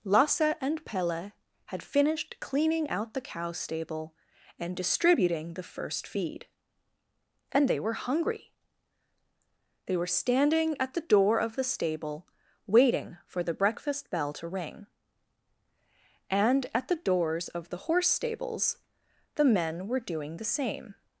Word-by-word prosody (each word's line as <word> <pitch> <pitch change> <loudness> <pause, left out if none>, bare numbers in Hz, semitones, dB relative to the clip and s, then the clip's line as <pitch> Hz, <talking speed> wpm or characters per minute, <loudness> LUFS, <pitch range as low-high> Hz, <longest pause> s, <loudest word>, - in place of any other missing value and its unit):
Lasse 290 - +4
and 300 +3 -2
Pelle 175 -1 -3 0.3
had - - -7
finished 310 +11 +1
cleaning 315 +2 0
out 220 -1 -3
the 265 - -3
cow 170 -11 -6
stable 160 -1 -5 0.4
and 170 +1 -4
distributing 180 - +3
the 185 - -7
first - - -6
feed, - - -5 1.0
and 280 0 +5
they - - +1
were 225 +3 -3
hungry. 335 - -1 1.3
They 185 - -1
were 175 0 -1
standing 290 - +3
at 260 0 -2
the 340 - 0
door 210 -7 +5
of 225 -1 -2
the 265 - 0
stable, 155 -9 -3 0.4
waiting 230 -4 +4
for 175 - -3
the 170 - -2
breakfast 235 - -1
bell 150 -5 -2
to 165 - -8
ring; 185 +3 -7 1.4
and 235 +7 +3
at 245 +3 0
the 355 - +2
doors 175 - 0
of 170 0 -8
the 180 0 -8
horse 355 +2 +4
stables, 475 +1 0 0.6
the 300 - +4
men 180 - +2
were 255 +3 0
doing 165 - -6
the 220 +3 -2
same. 235 -6 -3
220 Hz, 140 wpm, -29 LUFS, 170-285 Hz, 1.4 s, and